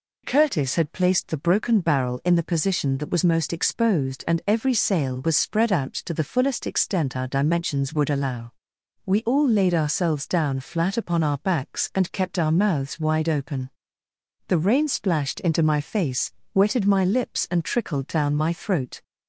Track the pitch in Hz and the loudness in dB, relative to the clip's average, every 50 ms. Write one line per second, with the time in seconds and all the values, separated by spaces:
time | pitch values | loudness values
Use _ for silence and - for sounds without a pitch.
0 | _ _ _ _ _ - - 277 311 294 - 160 139 131 - - 160 - - - | _ _ _ _ _ 0 2 2 2 2 2 -2 -2 0 0 -2 -2 -2 0 0
1 | 180 180 185 - - - 165 139 - 170 185 214 - - 233 208 170 170 147 135 | 2 2 2 0 -2 -4 -6 -2 2 2 2 2 2 2 0 2 2 2 2 2
2 | 127 123 123 127 _ 180 175 170 160 - 175 160 - 196 185 - - 139 135 135 | 0 -2 -4 -2 _ 2 2 2 2 0 -2 -2 0 -2 -2 0 0 -2 0 -2
3 | 151 175 180 165 - 170 165 165 160 - 170 160 - - - - 233 233 202 156 | -2 -2 -2 2 2 2 2 2 0 -4 -4 -4 -4 -6 -2 0 0 2 2 2
4 | 135 135 135 - - - 170 165 - - 214 226 - 269 247 - - - 202 165 | 0 -2 -6 -6 -2 -2 -2 0 0 0 -2 0 0 -2 -2 0 0 0 0 0
5 | 139 131 127 127 131 165 160 - - - - 208 226 220 202 147 135 - - - | 0 -2 -4 -2 -2 -2 0 0 -4 -2 0 0 2 2 2 0 -2 -4 -8 -12
6 | - - 165 - 147 - - 254 254 277 254 - - 202 - - - - - 175 | -6 -4 -4 -4 -4 -2 0 0 0 0 -2 -4 -6 -6 -4 -4 -4 0 0 0
7 | 151 131 - 127 131 131 - 139 143 156 170 170 165 - 143 139 139 131 160 156 | 0 0 -2 -4 -4 -2 0 0 2 2 2 0 -2 -2 -2 -2 -2 0 0 0
8 | 147 143 147 139 139 135 123 117 117 120 _ _ _ _ _ _ _ _ _ _ | 0 2 0 0 -2 -2 -4 -6 -10 -12 _ _ _ _ _ _ _ _ _ _
9 | _ - 185 214 - 233 262 285 302 262 220 208 190 180 170 165 151 147 - - | _ 0 0 0 2 2 2 2 4 4 4 4 4 4 2 2 0 0 0 0
10 | 180 170 156 143 - - - 170 156 143 135 135 - - - 165 165 190 - 240 | 0 0 0 -2 -2 0 0 0 2 0 -2 -4 -6 -4 -2 -2 0 0 -2 -4
11 | - - 175 165 160 147 143 139 _ 196 175 143 - _ - - - - _ 190 | -2 0 0 0 2 0 0 -2 _ -2 0 0 -2 _ -8 -8 -8 -4 _ -2
12 | 185 - - - 185 180 - 185 160 156 160 175 208 208 170 139 135 139 - - | -2 -2 -2 -4 -4 -2 0 0 0 2 2 2 2 2 0 0 -2 -4 -6 -4
13 | 156 156 156 160 156 165 156 143 139 - 143 131 127 131 _ _ _ _ _ _ | 0 0 0 2 2 0 0 -2 -2 -4 -6 -6 -6 -8 _ _ _ _ _ _
14 | _ _ _ _ _ _ _ _ _ - 185 160 160 190 240 285 311 294 - - | _ _ _ _ _ _ _ _ _ 0 0 2 2 2 2 2 2 0 -4 -2
15 | - 196 170 151 139 - - - - 170 156 - 156 156 151 147 - - - 214 | 0 0 0 0 0 -4 -6 -2 -2 0 2 2 2 2 2 0 -2 -2 -2 -2
16 | 175 135 127 - - - _ - - - _ 190 196 208 - 254 190 202 202 190 | -2 -2 -2 -4 -6 -8 _ -18 -20 -4 _ 2 2 2 2 0 2 2 2 2
17 | 185 185 208 254 - _ _ - - - 185 175 160 - - 240 - - 156 139 | 2 2 0 0 -2 _ _ -8 -6 -2 -2 -2 -2 0 -4 -4 -2 -2 -4 -4
18 | 135 - - 160 147 143 147 147 156 165 170 - - - 190 147 127 - - - | -4 -2 -2 0 0 2 0 0 0 -2 -2 -4 -2 -2 -2 -2 -2 -6 -10 -20
19 | _ _ _ _ _ | _ _ _ _ _